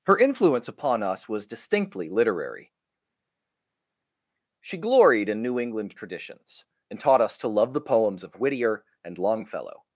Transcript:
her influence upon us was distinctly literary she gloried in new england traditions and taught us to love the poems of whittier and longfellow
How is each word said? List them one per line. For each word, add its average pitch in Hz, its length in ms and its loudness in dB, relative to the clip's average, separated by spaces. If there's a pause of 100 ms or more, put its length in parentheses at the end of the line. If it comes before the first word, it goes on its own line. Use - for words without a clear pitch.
her 190 120 4
influence 202 500 4
upon 123 360 -2
us 95 260 -4
was 107 160 -4
distinctly 117 640 -4
literary 90 640 -2 (1900)
she - 160 -12
gloried 170 520 4
in 107 120 -2
new 123 200 -2
england 110 320 -6
traditions - 720 -16 (260)
and 110 80 -12
taught 135 240 4
us - 160 -2
to 131 100 -4
love 110 260 0
the 147 60 -2
poems 107 440 0
of 92 160 -20
whittier 120 440 -2 (200)
and 87 140 -12
longfellow 95 680 -4 (120)